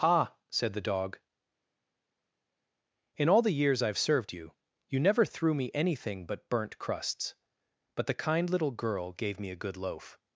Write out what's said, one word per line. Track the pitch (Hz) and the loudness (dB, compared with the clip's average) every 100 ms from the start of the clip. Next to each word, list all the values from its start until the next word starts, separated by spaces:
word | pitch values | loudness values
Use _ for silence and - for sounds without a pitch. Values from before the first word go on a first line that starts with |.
"Ah!" | 165 175 131 _ _ | 6 4 2 _ _
said | - 117 | -2 -2
the | 101 | -2
dog, | 101 95 95 - _ _ _ _ _ _ _ _ _ _ _ _ _ _ _ _ _ _ _ - | -2 0 -2 -6 _ _ _ _ _ _ _ _ _ _ _ _ _ _ _ _ _ _ _ 0
"in | 147 | 4
all | 214 | 6
the | 220 | 4
years | 143 143 127 | 2 2 4
I've | 117 101 | 2 0
served | - 147 107 | 2 2 0
you, | 87 78 _ _ _ _ | -10 -12 _ _ _ _
you | 135 | 2
never | 165 220 | 2 4
threw | 196 - 160 | 0 2 2
me | 151 127 | 2 -2
anything | 139 180 143 113 95 | 0 0 0 -4 -6
but | 85 101 _ | -6 -8 _
burnt | 120 107 - | -2 -2 -6
crusts; | - 90 - - - - _ _ _ _ _ - | -6 -4 -4 -6 -10 -10 _ _ _ _ _ -6
but | 117 | -4
the | |
kind | 123 - 160 175 | -2 0 0 0
little | 180 151 | 0 -2
girl | 117 113 98 90 | -2 -2 -2 -4
gave | 92 104 98 | -6 -6 -4
me | 98 | -8
a | 87 | -6
good | 98 92 | -8 -4
loaf." | 92 80 - - _ | -6 -6 -14 -20 _